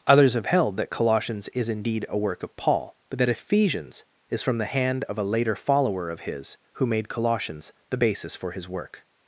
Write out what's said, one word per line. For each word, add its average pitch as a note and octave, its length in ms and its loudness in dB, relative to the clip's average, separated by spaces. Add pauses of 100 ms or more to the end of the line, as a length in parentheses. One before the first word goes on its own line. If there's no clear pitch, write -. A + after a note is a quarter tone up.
Others C#3+ 260 8
have A2+ 140 -2
held B2 300 2
that G2+ 120 -2
Colossians A2 600 0
is A#2 200 -2
indeed G#2+ 400 -2
a G2+ 80 -2
work G2+ 260 -2
of - 120 -12
Paul G2 400 0 (160)
but B2 80 -6
that B2 100 4
Ephesians A#2+ 760 0 (240)
is A2+ 120 -2
from A#2+ 160 0
the A2+ 80 -2
hand C3 380 -2
of G#2 160 -6
a G#2 40 0
later A2 320 0
follower G#2+ 540 0
of E2 120 -8
his C#2+ 360 -8 (160)
who C3 140 0
made A2 220 -2
Colossians A2+ 640 -4 (160)
the B2+ 80 -2
basis A2 420 0
for F2 160 -8
his F2+ 160 -10
work. - 360 -8 (240)